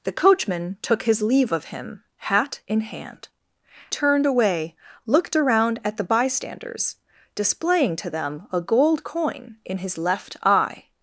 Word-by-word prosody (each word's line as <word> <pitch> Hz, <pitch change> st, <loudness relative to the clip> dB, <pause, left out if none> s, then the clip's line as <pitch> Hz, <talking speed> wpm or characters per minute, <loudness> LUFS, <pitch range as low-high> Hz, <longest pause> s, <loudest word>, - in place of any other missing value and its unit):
The -, -, -3 dB
coachman 195 Hz, -, +2 dB
took 230 Hz, -2 st, 0 dB
his 225 Hz, -2 st, +2 dB
leave 250 Hz, +3 st, +3 dB
of 165 Hz, -2 st, -1 dB
him, -, -, -11 dB
hat -, -, 0 dB
in 215 Hz, +2 st, 0 dB
hand, 220 Hz, -, -12 dB, 0.6 s
turned 285 Hz, -1 st, +2 dB
away 200 Hz, -, +1 dB, 0.3 s
looked 305 Hz, +7 st, +2 dB
around 230 Hz, -6 st, +3 dB
at 210 Hz, +1 st, -4 dB
the 205 Hz, -, -1 dB
bystanders, 260 Hz, -, -1 dB, 0.4 s
displaying 270 Hz, -, +1 dB
to 165 Hz, -, -6 dB
them 155 Hz, +3 st, -6 dB
a 180 Hz, -, 0 dB
gold 280 Hz, -, +3 dB
coin 270 Hz, -8 st, -5 dB
in 190 Hz, +1 st, -5 dB
his 190 Hz, -1 st, -6 dB
left 180 Hz, +4 st, -3 dB
eye. -, -, +3 dB
225 Hz, 145 wpm, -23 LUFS, 185-280 Hz, 0.6 s, leave